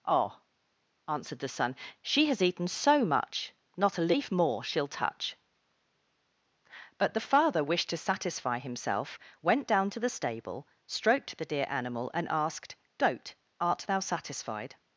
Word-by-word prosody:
"Oh," - - +2 0.7
answered - - -5
the - - -4
son, - - -2 0.3
"she 305 +1 +5
has 265 -9 +1
eaten 180 -1 +2
so 290 +10 +5
much, - - 0 0.2
not 200 0 +2
a - - +1
leaf 185 +10 +2
more 175 -3 +2
she'll 145 - 0
touch." - - -3 1.6
But - - +2
the 220 - +1
father 280 - +4
wished 170 +3 +1
to 170 - -1
satisfy 165 -9 -1
himself, 125 -2 -4 0.2
went 275 +3 +3
down 195 0 +3
to 230 - -8
the 245 +1 +1
stable, 120 - -5 0.2
stroked 235 +5 +1
the 160 - -4
dear 145 -3 -1
animal 125 -2 -3
and 170 0 -1
asked, 155 0 -2 0.2
"Goat, - - +1 0.3
art 175 0 +1
thou 195 -1 +1
satisfied?" 190 - -5
175 Hz, 150 wpm, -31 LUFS, 145-220 Hz, 1.6 s, she